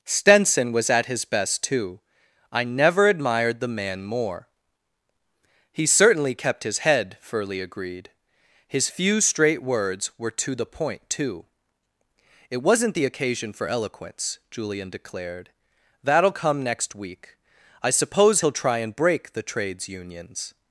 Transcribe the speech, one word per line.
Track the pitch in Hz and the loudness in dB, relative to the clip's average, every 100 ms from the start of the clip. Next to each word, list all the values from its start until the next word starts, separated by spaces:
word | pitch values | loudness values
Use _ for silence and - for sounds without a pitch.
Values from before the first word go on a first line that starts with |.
Stenson | - - - 202 196 - 120 | -4 2 8 8 6 2 2
was | 117 113 | 0 2
at | 120 | 2
his | 120 123 | 0 -6
best, | - 110 95 - | -2 -2 -2 -4
too. | - 131 95 90 _ _ _ _ _ | -2 -2 -4 -10 _ _ _ _ _
I | 117 | -4
never | 120 123 156 175 202 | -2 4 4 6 4
admired | 180 135 117 117 117 | 4 0 0 0 -2
the | 123 | -6
man | 110 98 95 | -4 -6 -6
more." | 101 120 110 87 - _ _ _ _ _ _ _ _ _ _ _ _ | -6 -4 -4 -6 -14 _ _ _ _ _ _ _ _ _ _ _ _
"He | - | -4
certainly | 156 - 208 175 139 | 2 6 6 4 -2
kept | 120 139 - | -2 -4 -4
his | 110 101 | -4 -2
head," | 160 135 95 - | 2 2 0 -12
Furley | - 113 98 95 | -8 -6 -4 -6
agreed. | 92 98 90 90 - _ _ _ _ _ _ | -8 -10 -10 -10 -14 _ _ _ _ _ _
"His | 139 - | -2 -2
few | - 185 214 | 0 0 2
straight | - - 156 160 | 0 4 2 2
words | 131 120 98 95 - - | -2 -2 -2 -4 -8 -6
were | 113 | -6
to | - - | -6 -6
the | 123 | -4
point, | 110 - 151 101 _ | -6 -4 -6 -6 _
too." | - 139 85 - _ _ _ _ _ _ _ _ _ _ | -4 -4 -6 -14 _ _ _ _ _ _ _ _ _ _
"It | 127 | 0
wasn't | 147 226 233 | 4 4 2
the | 170 | 0
occasion | 131 - 131 120 110 | -2 0 -2 -2 -6
for | - 85 | -6 -4
eloquence," | 120 104 - 85 - - - _ | -2 -4 -8 -16 -8 -8 -8 _
Julian | - 107 98 95 | -8 -6 -6 -8
declared. | 98 - 95 90 90 90 _ _ _ _ _ | -12 -12 -10 -8 -10 -14 _ _ _ _ _
"That'll | 131 156 190 | 2 4 4
come | - 160 143 | 2 0 0
next | 127 117 - | -2 -4 -6
week. | 101 98 90 - _ _ _ _ _ | -8 -12 -12 -20 _ _ _ _ _
I | 123 | -2
suppose | 127 143 - 208 208 | 0 0 6 6 6
he'll | 156 | 0
try | - 139 117 | 0 -2 0
and | 113 | -4
break | 104 170 156 - | 0 0 0 -4
the | 113 | -10
Trades | - 117 98 92 - | -8 -6 -6 -6 -12
Unions. | 95 90 85 87 - - _ _ | -12 -12 -14 -14 -12 -14 _ _